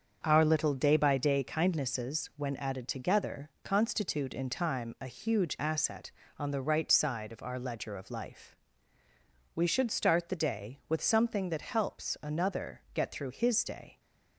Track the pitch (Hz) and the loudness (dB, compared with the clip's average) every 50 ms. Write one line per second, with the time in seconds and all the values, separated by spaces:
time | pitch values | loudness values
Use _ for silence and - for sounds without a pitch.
0 | _ _ _ _ - 160 151 156 160 156 160 151 - 151 143 127 143 143 151 147 | _ _ _ _ 2 6 6 8 8 6 4 4 4 0 2 4 4 4 6 6
1 | 151 143 139 135 127 147 139 139 131 - - 156 170 185 170 156 135 - - - | 6 4 4 4 4 2 2 2 0 -2 0 2 2 2 2 2 -2 -2 -4 -4
2 | 120 127 151 - - - _ - 143 139 139 - 139 135 135 131 123 - - 131 | -4 -4 -4 -6 -8 -8 _ -4 -4 -2 -2 -2 -2 -4 -4 -4 -6 -6 -6 -4
3 | 127 175 185 208 156 117 90 - 147 - _ _ _ - 196 202 226 - - - | 0 2 2 2 2 -2 -6 -8 -10 -14 _ _ _ 0 2 2 2 2 0 -4
4 | 196 - - 151 139 131 - - 135 127 - - 175 160 139 127 117 117 - _ | -4 -2 0 -2 -2 -2 -2 -4 -4 -4 -2 -2 -2 -2 0 -2 -4 -6 -8 _
5 | - 127 - - - 220 226 214 185 - - - 139 156 156 147 - - 98 95 | -10 -10 -10 -6 -2 0 2 2 2 0 -2 -2 -2 -2 0 -2 -2 -4 -4 -10
6 | - - - - - - _ - 143 147 139 139 127 151 151 160 156 - - - | -12 -16 -20 -20 -20 -20 _ -4 -2 -2 -2 0 0 2 2 2 4 2 2 2
7 | - 139 123 110 107 104 113 - 113 123 127 127 123 127 117 107 - 113 104 95 | 2 0 -2 -4 -6 -8 -10 -8 -6 -6 -4 -4 -4 -4 -4 -6 -6 -6 -6 -8
8 | 95 - 123 113 95 - - - - - - _ _ _ _ _ _ _ _ _ | -6 -6 -6 -6 -6 -8 -10 -16 -20 -20 -20 _ _ _ _ _ _ _ _ _
9 | _ _ _ _ _ _ _ _ _ _ _ 165 170 170 - - 262 226 - - | _ _ _ _ _ _ _ _ _ _ _ 0 0 2 2 2 0 0 -2 0
10 | - 190 165 175 - - 185 160 160 135 110 107 104 113 135 - _ _ 160 156 | 4 4 4 4 2 -2 -4 -2 -2 -2 -2 -4 -8 -10 -12 -14 _ _ -2 -2
11 | - - - 220 233 226 - 202 190 180 165 147 - - - 226 196 - - - | 0 2 4 4 2 2 0 -4 -2 -2 -4 -6 -6 -2 0 0 0 0 -4 -8
12 | - - - - - 151 151 160 180 202 180 131 90 65 - - _ - - - | -8 -8 -8 -6 -4 -4 -2 0 0 0 -2 -4 -6 -6 -10 -14 _ -8 -4 -4
13 | 143 - - - 143 127 127 - 233 247 220 - - - - - - - - _ | -4 -2 -4 -6 -6 -6 -2 0 2 2 2 0 -2 -4 -8 -10 -12 -18 -20 _
14 | _ _ _ _ _ _ _ | _ _ _ _ _ _ _